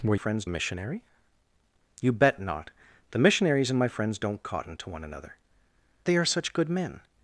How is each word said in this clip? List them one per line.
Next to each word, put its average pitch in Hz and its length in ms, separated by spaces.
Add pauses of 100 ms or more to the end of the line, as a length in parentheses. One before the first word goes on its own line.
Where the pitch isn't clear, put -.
"Were 107 120
friends 107 300
a - 40
missionary?" 95 560 (960)
"You 127 100
bet 131 280
not. 82 300 (420)
The 113 60
missionaries 139 520
and 131 80
my 127 100
friends 107 300
don't 104 240
cotton 82 360
to - 120
one 80 140
another." 73 320 (680)
"They 175 120
are 170 80
such - 280
good 160 160
men!" 165 320 (240)